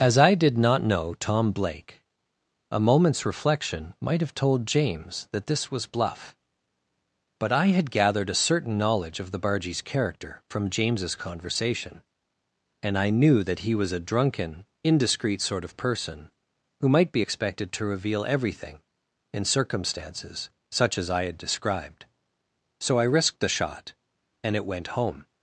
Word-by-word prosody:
As 125 -1 +6
I 145 +7 +10
did 155 -10 +4
not 120 +3 +5
know 85 -6 0
Tom 110 +2 0
Blake, 95 -6 -6 0.7
a - - 0
moment's 135 +8 +5
reflection 90 - -2
might 165 - 0
have 165 -4 -3
told 135 -3 +1
James 95 - -1
that 105 -2 -4
this 150 -2 -1
was 120 -5 -5
bluff. - - -3 1.0
But - - -2
I 185 - +4
had 185 -8 +3
gathered 105 -1 +2
a 95 - +3
certain 140 -11 +2
knowledge 105 -6 0
of 95 -2 -8
the 100 - -6
bargee's 90 -4 -2
character - - -4
from 100 -2 -3
James's 110 -4 0
conversation, 95 +6 -4 0.8
and 100 -2 -1
I 100 +2 +2
knew 125 -1 +6
that 90 -1 -3
he 115 +2 -1
was 100 -4 -1
a 90 - -3
drunken, 95 - -1 0.2
indiscreet 125 -9 +3
sort 95 -2 -1
of 90 - -13
person 80 -11 -4 0.5
who 135 - +2
might 165 +5 +5
be - - +1
expected 100 -2 -3
to 105 -2 -3
reveal 105 +1 -3
everything 125 -8 -3 0.5
in 100 - -4
circumstances 100 -5 -2 0.2
such - - +2
as 90 -1 -3
I 90 0 0
had 85 -2 -6
described; - - -4 0.7
so 130 -3 +2
I 120 +2 +3
risked 160 0 +3
the - - +1
shot, - - -3 0.5
and 105 -1 0
it 105 -2 -1
went 90 -4 -7
home. - - -3
105 Hz, 160 wpm, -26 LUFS, 95-130 Hz, 1.0 s, I